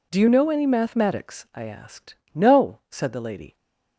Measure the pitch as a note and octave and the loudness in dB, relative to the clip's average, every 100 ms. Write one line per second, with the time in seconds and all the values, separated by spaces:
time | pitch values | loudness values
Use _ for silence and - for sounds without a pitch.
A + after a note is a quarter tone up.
0 | _ F#3+ A3+ B3+ D#4 D4 C#4+ A#3+ A3+ A#3 | _ 0 4 4 2 0 0 0 -2 -2
1 | G#3 B2 - - - - A2+ G#2 A2+ - | -2 -4 -12 -20 -20 -14 -14 -14 -20 -20
2 | - _ _ D3 G#3+ C#4 B2+ G#2+ _ - | -20 _ _ 0 4 4 2 -8 _ -8
3 | C#3 A#2+ A#2 G2 D2 _ _ _ _ | -8 -6 -10 -12 -16 _ _ _ _